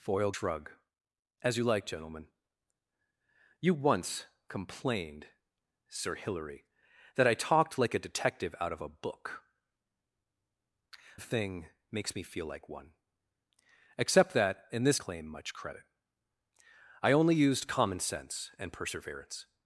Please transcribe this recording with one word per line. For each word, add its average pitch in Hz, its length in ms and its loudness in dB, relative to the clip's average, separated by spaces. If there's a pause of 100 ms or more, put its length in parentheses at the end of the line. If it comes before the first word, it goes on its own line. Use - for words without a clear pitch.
Foyle 101 300 2
shrug. 78 420 -6 (680)
"As 123 140 0
you 117 80 0
like, 110 220 2
gentlemen. 80 420 -10 (1300)
You 175 120 4
once 135 520 2 (240)
complained, 87 800 -6 (600)
Sir - 280 -6
Hilary, 78 500 -8 (500)
that 127 100 6
I 113 100 6
talked - 420 4
like 120 160 2
a 95 140 -2
detective - 520 -2
out 85 140 -2
of 82 80 -10
a 73 80 -8
book. - 560 -12 (1700)
Of - 80 -16
thing 95 460 -4 (200)
makes - 280 -6
me 92 80 -6
feel 85 220 -8
like 73 220 -12
one 71 260 -14 (1040)
except - 360 6
that, 98 400 2
in 117 100 0
this 139 200 4
claim 82 240 -8
much 78 260 -12
credit. - 320 -12 (1160)
I 110 80 6
only 160 240 6
used 139 400 2
common 98 240 2
sense - 580 -8
and - 160 -10
perseverance." - 760 -10 (200)